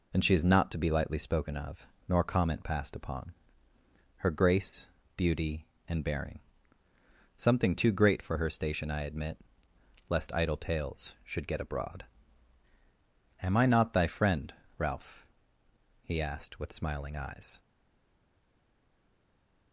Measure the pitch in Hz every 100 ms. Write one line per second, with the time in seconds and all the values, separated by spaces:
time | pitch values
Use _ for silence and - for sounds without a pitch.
0 | _ 95 - 90 87 95 - 82 80 78
1 | - 76 - 82 76 73 76 - - _
2 | - 90 - 92 85 73 - 76 71 -
3 | - 67 - - _ _ _ _ _ _
4 | _ _ 92 78 92 95 - - - _
5 | _ - 90 80 78 78 - _ - 82
6 | 73 71 - - _ _ _ _ _ _
7 | _ _ _ - - 123 101 87 120 95
8 | 104 92 - 80 80 - 78 76 76 76
9 | 73 76 78 - - _ _ _ _ -
10 | _ 82 - - 80 78 - 82 69 -
11 | - - - - 71 - - 67 - 92
12 | - _ _ _ _ _ _ _ _ _
13 | _ _ _ _ 92 104 127 117 113 92
14 | 85 - 104 80 65 - _ - 78 67
15 | - - _ _ _ _ _ _ _ _
16 | - 80 76 73 - - 73 - 80 73
17 | 71 73 65 - - - _ _ _ _
18 | _ _ _ _ _ _ _ _ _ _
19 | _ _ _ _ _ _ _